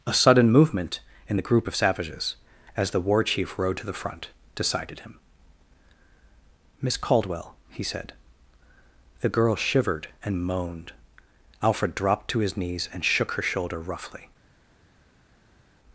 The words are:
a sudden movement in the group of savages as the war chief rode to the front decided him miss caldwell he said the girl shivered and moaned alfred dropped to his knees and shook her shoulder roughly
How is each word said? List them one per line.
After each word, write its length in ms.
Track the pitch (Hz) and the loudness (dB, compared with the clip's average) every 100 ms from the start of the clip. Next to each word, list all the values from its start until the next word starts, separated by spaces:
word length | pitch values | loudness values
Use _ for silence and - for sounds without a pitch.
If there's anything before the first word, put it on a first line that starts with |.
| - | -2
a 80 | |
sudden 360 | - 131 127 117 | 4 8 8 10
movement 500 | 123 156 95 85 - - - - | 8 6 2 -6 -10 -14 -20 -4
in 80 | |
the 60 | 104 | -4
group 260 | - 117 - | 2 2 2
of 100 | |
savages 600 | - 101 95 80 - - - _ - - - | 0 0 0 -6 -8 -10 -10 _ -20 -10 -4
as 140 | 98 | -2
the 100 | 95 | -2
war 220 | 90 107 | 2 2
chief 360 | 110 - 87 - | 2 -2 -4 -2
rode 200 | 92 92 | -2 -2
to 80 | 101 | -8
the 80 | |
front 340 | - 98 - - _ - | -8 -8 -10 -16 _ -18
decided 460 | - - 87 80 82 | -4 -4 -4 -8 -14
him 200 | 113 - _ _ - _ _ _ _ _ _ _ _ _ _ _ _ _ | -18 -20 _ _ -20 _ _ _ _ _ _ _ _ _ _ _ _ _
miss 160 | 131 - | -6 -4
caldwell 580 | - 120 92 85 - - _ | 2 2 2 -8 -10 -20 _
he 120 | - | -10
said 300 | 101 - - - _ _ _ _ _ - _ _ _ _ | -8 -8 -10 -18 _ _ _ _ _ -20 _ _ _ _
the 100 | 113 | -2
girl 260 | 113 113 101 | 2 2 2
shivered 520 | - 135 107 78 - - | 0 0 0 -4 -8 -10
and 220 | 107 92 | -4 -2
moaned 480 | 90 92 87 85 85 - - _ _ _ _ _ | -2 -2 -4 -8 -14 -20 -20 _ _ _ _ _
alfred 320 | 110 110 95 | 0 0 -2
dropped 340 | - 98 104 - | 0 0 0 0
to 100 | 117 | -2
his 180 | 104 101 | -2 -2
knees 320 | 87 87 - | -6 -6 -8
and 140 | - - | -4 -2
shook 260 | - 113 | 0 -2
her 100 | - | -4
shoulder 380 | - 98 87 85 | -4 -4 -4 -6
roughly 480 | 85 80 - - - _ _ _ _ _ _ _ _ _ _ _ _ _ _ _ _ | -6 -8 -10 -16 -20 _ _ _ _ _ _ _ _ _ _ _ _ _ _ _ _